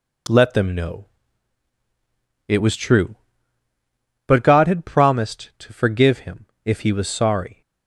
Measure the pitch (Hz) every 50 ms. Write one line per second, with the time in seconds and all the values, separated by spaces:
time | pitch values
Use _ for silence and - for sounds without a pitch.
0 | _ _ _ _ _ - 113 120 127 - - 110 98 95 87 87 85 85 - 101
1 | 104 _ _ _ _ _ _ _ _ _ _ _ _ _ _ _ _ _ _ _
2 | _ _ _ _ _ _ _ _ _ - 104 101 104 110 - - - - 127 107
3 | 87 - 110 _ _ _ _ _ _ _ _ _ _ _ _ _ _ _ _ _
4 | _ _ _ _ _ - 135 - - - 143 147 156 165 190 170 - - - 147
5 | 139 139 135 120 110 - - _ - _ _ _ - - - - - 117 110 107
6 | 131 135 123 - - - 92 - - _ _ _ _ 110 107 - - 110 101 98
7 | 98 - - - 117 110 107 98 90 - - _ _ _ _ _ _